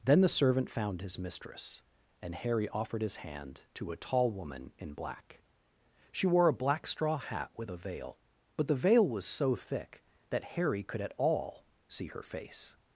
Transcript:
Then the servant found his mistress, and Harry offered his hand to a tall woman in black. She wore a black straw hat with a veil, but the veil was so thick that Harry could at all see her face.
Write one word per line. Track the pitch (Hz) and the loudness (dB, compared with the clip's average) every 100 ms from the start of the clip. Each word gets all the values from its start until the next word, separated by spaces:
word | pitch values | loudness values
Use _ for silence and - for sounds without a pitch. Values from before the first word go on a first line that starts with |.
Then | - 160 | 8 8
the | 185 | 8
servant | - 135 127 127 | 6 6 4 0
found | - 107 90 | -2 -2 -2
his | 95 - | -4 -4
mistress, | 90 - - - - - _ _ _ _ | -2 -4 -4 -6 -4 -4 _ _ _ _
and | 87 | -10
Harry | 82 120 113 107 | -4 0 0 0
offered | 107 113 110 | -2 -2 -2
his | 107 - | -2 -4
hand | 85 73 69 67 - | -6 -10 -10 -14 -16
to | - 90 | -8 -6
a | 82 | -6
tall | - 127 123 | 0 2 2
woman | 98 78 67 65 _ | 0 -8 -10 -12 _
in | 78 | -10
black. | 73 78 - _ - _ _ _ _ _ _ _ | -6 -8 -8 _ -20 _ _ _ _ _ _ _
She | - 185 | 0 4
wore | 175 170 | 6 6
a | |
black | 127 131 151 - | 4 0 0 -2
straw | - 156 151 | -2 0 0
hat | - 95 - | -2 -4 -4
with | - - | -6 -6
a | 90 | -6
veil, | 95 80 64 - _ _ _ - | -6 -6 -8 -12 _ _ _ -4
but | 147 | 0
the | |
veil | 135 175 233 175 | 2 6 6 6
was | 110 | 0
so | - - 135 | -2 0 2
thick | 120 - 139 - - _ _ _ | 0 -2 -6 -6 -18 _ _ _
that | 123 | -4
Harry | - - 175 101 | -4 -2 0 0
could | 101 110 | -4 -6
at | 101 - | -6 0
all | 139 151 69 - _ _ _ | 0 2 -2 -10 _ _ _
see | - 95 | -6 -6
her | - | -8
face. | - - - - - - _ | -8 -10 -8 -8 -10 -12 _